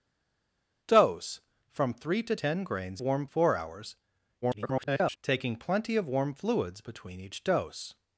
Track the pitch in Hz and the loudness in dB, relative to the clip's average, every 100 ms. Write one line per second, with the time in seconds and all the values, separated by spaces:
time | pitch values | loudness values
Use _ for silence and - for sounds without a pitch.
0 | _ _ _ _ _ _ _ _ - 220 | _ _ _ _ _ _ _ _ 6 8
1 | 139 85 - - _ _ _ - 131 113 | 8 2 -10 -12 _ _ _ 0 0 0
2 | 147 208 226 220 147 170 190 95 92 95 | -2 -2 -2 -2 0 -2 -2 -4 -4 -4
3 | 127 139 139 156 170 95 80 90 104 - | -2 -2 -2 2 2 2 -4 -10 -14 -18
4 | _ _ _ _ 123 104 110 131 - 139 | _ _ _ _ -2 -2 -2 -2 0 0
5 | 175 - - 131 127 113 - 196 220 220 | 0 -2 -2 -2 -2 -4 -2 -2 0 -2
6 | 160 131 139 135 202 226 90 92 - - | 0 -2 -2 -4 -2 -2 -2 -8 -16 -14
7 | 92 90 95 - - 165 82 - - - | -14 -12 -12 -6 0 0 0 -10 -16 -18
8 | _ | _